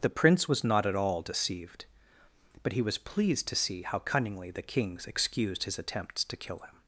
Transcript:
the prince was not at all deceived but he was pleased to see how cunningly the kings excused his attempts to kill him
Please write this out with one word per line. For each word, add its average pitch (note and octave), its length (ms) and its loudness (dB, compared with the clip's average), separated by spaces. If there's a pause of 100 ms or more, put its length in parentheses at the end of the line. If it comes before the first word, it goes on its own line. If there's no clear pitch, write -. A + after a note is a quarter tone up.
the - 80 2
prince F3 400 6
was C#3 160 2
not G#2+ 220 4
at G2 100 2
all G2 260 2
deceived - 640 -6 (760)
but A2+ 100 0
he B2 80 2
was G#2 160 0
pleased G3+ 520 0
to - 60 -6
see - 260 -2
how F#2+ 180 -4
cunningly G2+ 500 -2
the F#2 120 -6
kings F#2 440 -4
excused - 600 -2
his F#2+ 120 -6
attempts - 480 -6
to - 120 -10
kill - 220 -10
him - 160 -20 (120)